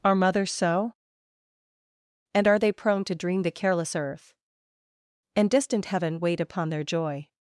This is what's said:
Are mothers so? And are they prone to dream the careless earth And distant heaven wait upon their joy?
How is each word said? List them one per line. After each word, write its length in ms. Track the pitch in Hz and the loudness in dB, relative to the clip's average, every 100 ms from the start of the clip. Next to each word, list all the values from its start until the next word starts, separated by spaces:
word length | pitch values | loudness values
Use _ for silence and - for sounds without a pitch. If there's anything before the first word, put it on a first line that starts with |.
Are 120 | 196 | 4
mothers 360 | 196 185 190 190 | 4 4 2 -2
so? 420 | - 175 170 233 _ _ _ _ _ _ _ _ _ _ _ _ _ _ | -2 0 0 -2 _ _ _ _ _ _ _ _ _ _ _ _ _ _
And 140 | 202 208 | 2 4
are 100 | 208 | 4
they 140 | 214 | 2
prone 320 | - 220 196 196 | 0 0 0 -2
to 100 | 175 | -4
dream 260 | 180 190 | -2 -2
the 100 | 170 | -2
careless 420 | - 190 175 160 | -2 -2 -2 -2
earth 400 | 165 143 143 _ _ _ _ _ _ _ _ _ _ _ - | -6 -6 -10 _ _ _ _ _ _ _ _ _ _ _ 0
And 140 | 208 | 4
distant 360 | 262 - 214 - | 2 2 -4 -2
heaven 360 | 190 170 165 | -2 -2 -2
wait 200 | 175 170 | -2 -2
upon 300 | 165 - 160 | -4 -4 -4
their 140 | 156 | -4
joy? 460 | 151 165 160 143 151 _ | -4 -4 -4 -6 -12 _